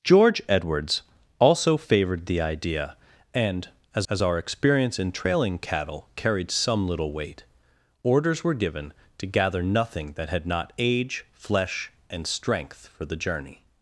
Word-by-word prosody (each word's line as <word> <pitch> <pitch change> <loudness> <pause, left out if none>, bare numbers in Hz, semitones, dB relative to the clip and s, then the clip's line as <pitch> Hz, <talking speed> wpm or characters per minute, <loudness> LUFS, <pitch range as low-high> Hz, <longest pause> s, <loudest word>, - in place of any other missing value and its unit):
George 205 +4 +8
Edwards 80 -6 +1 0.3
also 170 -2 +6
favored 95 - +2
the 90 -2 0
idea, 80 -1 -3 0.4
and 95 -7 0 0.2
as 105 -4 -1
as 105 - -1
our 85 -1 +2
experience 135 - +2
in 95 -1 -2
trailing 90 +1 0
cattle - - -5
carried 95 -5 -1
some 105 -2 +2
little 80 -4 -3
weight, 75 -1 -9 0.6
orders 150 +6 +3
were 170 -1 +2
given 75 - -4 0.2
to - - -7
gather 95 -1 +1
nothing 95 -6 -1
that 80 0 -7
had 85 -2 -3
not 85 -2 -3
age, 120 +1 0
flesh, 95 -4 -2 0.2
and 80 -3 -7
strength - - -3
for - - -8
the 80 - -6
journey. 75 -6 -5
95 Hz, 150 wpm, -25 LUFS, 85-120 Hz, 0.6 s, George